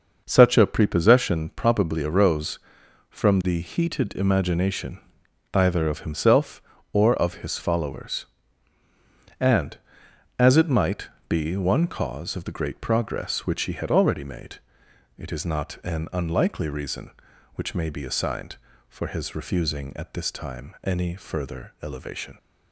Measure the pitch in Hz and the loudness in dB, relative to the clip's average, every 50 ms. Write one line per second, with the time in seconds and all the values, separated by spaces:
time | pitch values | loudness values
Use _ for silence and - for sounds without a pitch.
0 | _ _ _ _ _ - - - 123 120 - 113 104 - - - 107 101 - 90 | _ _ _ _ _ 0 8 8 8 8 8 4 4 4 4 2 2 4 2 4
1 | 82 101 120 127 - - 90 80 78 78 _ - - 117 120 110 92 80 82 80 | 6 6 6 6 6 -2 -2 -2 -2 -6 _ 0 0 0 2 2 0 0 0 -2
2 | 73 76 82 95 104 87 80 78 76 - - - _ _ - _ _ _ _ _ | -2 0 2 4 4 4 4 0 -4 -8 -10 -12 _ _ -20 _ _ _ _ _
3 | _ _ _ - - 104 98 95 90 92 87 85 87 - - - 170 165 - - | _ _ _ 2 2 4 4 4 2 2 0 0 -2 -4 -2 -2 -2 -2 0 -2
4 | 120 95 - - 98 98 98 98 90 90 85 85 92 98 95 - - 67 - - | -4 -4 -2 -2 2 2 2 2 2 2 0 0 0 0 -2 -4 -8 -10 -12 -12
5 | _ _ _ _ _ _ _ _ _ _ - 98 92 92 85 85 80 78 76 - | _ _ _ _ _ _ _ _ _ _ 2 2 2 4 2 2 0 0 -2 -4
6 | - 78 76 - - 113 117 143 151 - - - _ _ - _ _ _ - 104 | -6 -8 -8 2 4 6 6 4 2 -2 -14 -20 _ _ -20 _ _ _ 2 4
7 | 104 117 - - 82 90 - - - 82 - - - 90 85 85 80 71 64 - | 4 4 4 2 0 -2 -2 -8 -10 -10 -10 -4 -2 0 0 0 0 -4 -6 -8
8 | - - - - - _ _ _ _ _ _ _ _ _ _ _ _ _ _ _ | -10 -10 -10 -12 -12 _ _ _ _ _ _ _ _ _ _ _ _ _ _ _
9 | _ _ _ _ _ - - _ 131 131 123 90 73 - - - _ _ - - | _ _ _ _ _ -20 -6 _ 2 4 4 2 0 -2 -10 -18 _ _ -20 -20
10 | - - _ _ _ _ _ - 123 127 131 156 165 175 139 104 85 80 - - | -20 -20 _ _ _ _ _ 4 4 6 6 6 4 4 2 2 2 2 -2 -4
11 | - - _ _ _ _ 90 82 76 80 90 98 92 90 104 143 170 175 - - | -8 -16 _ _ _ _ 0 0 0 0 -2 0 2 2 2 2 2 -2 -2 -4
12 | 80 64 58 71 82 - - 90 - - 82 - 73 73 67 _ - - 113 117 | -4 -4 -4 -8 -8 -8 -8 -6 -8 -8 -6 -4 -4 -4 -4 _ -2 0 0 0
13 | 113 - - - - - - - - - 82 - - - - - - - 127 185 | 0 -2 -6 -8 -6 -6 -8 -4 -2 -4 -2 -2 -4 -6 -4 -6 -2 0 2 2
14 | 202 147 90 - 69 69 64 55 50 - - - _ _ _ _ _ _ _ _ | 4 2 0 -2 -6 -10 -10 -12 -12 -16 -18 -20 _ _ _ _ _ _ _ _
15 | _ _ _ - 85 78 82 76 - 85 80 76 73 - - - - 87 82 80 | _ _ _ -12 -8 -6 -6 -4 -2 -2 -2 -2 -4 -6 -10 -10 -6 -4 -4 -4
16 | 80 - - 90 87 80 82 98 151 202 - - 90 76 71 73 71 67 - - | -4 -4 -4 -4 -2 0 0 2 0 0 0 -2 -4 -4 -4 -4 -6 -6 -8 -10
17 | 50 - - _ _ _ _ _ _ _ _ - 87 - - 90 82 80 71 76 | -12 -14 -18 _ _ _ _ _ _ _ _ -8 -8 -4 -4 -4 -4 -2 -4 -6
18 | 69 64 - - - 76 62 50 50 - - - _ _ _ _ _ _ _ - | -8 -6 -6 -4 -4 -4 -4 -6 -8 -12 -16 -20 _ _ _ _ _ _ _ -6
19 | 85 - - 85 76 - - 80 - - 95 90 85 76 78 71 69 67 - - | -6 -4 -4 -4 -6 -4 -8 -8 -6 -2 0 0 0 0 -2 -6 -8 -8 -8 -10
20 | 78 _ - 85 80 - - - 80 71 64 62 64 - - - - 98 90 87 | -10 _ -8 -6 -6 -6 -8 -6 -8 -8 -8 -10 -12 -14 -18 -6 -4 -2 0 0
21 | 90 87 87 92 - - - 78 69 65 65 62 58 104 _ _ - 76 67 65 | 0 -2 -4 -6 -8 -6 -4 -4 -4 -4 -8 -12 -12 -16 _ _ -10 -8 -8 -8
22 | - - 50 - - - - - _ _ _ _ _ _ | -10 -10 -10 -10 -12 -12 -16 -20 _ _ _ _ _ _